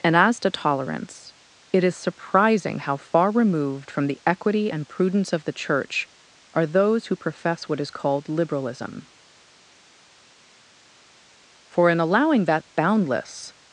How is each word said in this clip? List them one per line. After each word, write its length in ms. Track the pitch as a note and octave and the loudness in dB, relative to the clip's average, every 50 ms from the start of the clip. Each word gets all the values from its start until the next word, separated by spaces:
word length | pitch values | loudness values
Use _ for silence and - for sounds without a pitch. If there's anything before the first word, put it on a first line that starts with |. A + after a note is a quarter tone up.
And 140 | - E3+ D#3+ | 2 4 4
as 240 | E3+ F#3 A3+ A#3 - | 6 4 4 2 0
to 80 | - G3 | -2 -4
tolerance, 840 | - - - D3+ C#3+ C3+ C3+ - - - - - - - - - - _ _ _ _ _ _ - | -4 0 -2 -2 0 0 -2 -6 -6 -8 -8 -12 -16 -20 -20 -20 -20 _ _ _ _ _ _ 0
it 120 | - F#3 F3 | 0 2 2
is 120 | F3+ E3+ | 2 0
surprising 840 | - - F3+ - - - - - F#3+ G#3 A3+ A3 G3+ - - - - | -2 -6 -8 -8 -8 -10 2 2 4 4 4 2 2 0 -4 -6 -6
how 180 | - D3 C#3 | -4 -4 -6
far 340 | C#3+ - - - E3 F3 G#3 | -6 -6 0 2 4 4 4
removed 580 | G#3 A#3+ A#3 G#3 F3 D#3 C#3+ C#3 C3+ C#3 C#3 - | 2 2 2 2 2 0 -2 -2 -4 -6 -10 -8
from 180 | - D3+ C#3+ | -4 -2 -2
the 140 | C#3 C3+ - _ | -2 -4 0 _
equity 480 | E3 F3 - - G#3+ G#3 G#3+ G#3 G#3 | 0 0 0 -2 -2 0 0 -2 -2
and 180 | E3+ D3+ D3 - | -4 -6 -8 -8
prudence 440 | - - F#3 F#3 F3+ G3+ F#3 - - | -2 -2 0 0 2 0 0 0 -4
of 120 | D#3 - | -4 -4
the 80 | - C#3+ | -8 -8
Church 560 | - - - D3+ C3+ - - - - - - - _ - _ _ _ _ _ - | -8 -4 -2 -2 -2 -2 -4 -8 -8 -8 -10 -18 _ -20 _ _ _ _ _ -2
are 120 | D#3+ E3 | -2 -2
those 420 | D3+ D#3 F#3+ G3+ G#3 A3 A3+ - | 2 2 2 2 4 0 0 -2
who 80 | - F#3+ | -4 -6
profess 540 | - - E3 D3+ - - E3+ E3 - - - | -4 -4 -8 -8 -4 -4 -4 -4 -4 -4 -6
what 120 | D#3 C#3+ | -4 -4
is 100 | D3 - | -4 -8
called 380 | - - - C#3+ C#3 C#3+ D3 - | -8 -4 -2 -2 -2 -2 -4 -4
Liberalism. 800 | D#3 D#3+ E3+ D#3 D3+ C#3 C3+ A#2+ B2 - A2+ - - - - _ _ _ _ _ _ _ _ _ _ _ _ _ _ _ _ _ _ _ _ _ _ _ _ _ _ _ _ _ _ _ _ _ _ _ _ _ _ _ _ _ _ _ _ _ _ _ _ _ _ _ _ | -2 -2 -2 -2 -2 -6 -6 -8 -8 -10 -12 -12 -12 -14 -16 _ _ _ _ _ _ _ _ _ _ _ _ _ _ _ _ _ _ _ _ _ _ _ _ _ _ _ _ _ _ _ _ _ _ _ _ _ _ _ _ _ _ _ _ _ _ _ _ _ _ _ _
For, 240 | _ - F3 F3 F3 | _ 2 4 4 4
in 80 | E3 E3+ | 4 2
allowing 460 | E3 D#3+ F#3 A3+ D4 D#4+ D#4 A3+ F3+ | 2 2 2 2 4 4 4 2 2
that 200 | D#3+ D#3 D#3+ - _ _ | 2 0 0 -2 _ _
boundless 800 | - D#3 F3+ G#3+ A3 F#3 C#3 A#2+ - - - - - - - - _ _ _ | 0 0 2 2 2 2 0 -2 -4 -4 -8 -18 -18 -18 -18 -20 _ _ _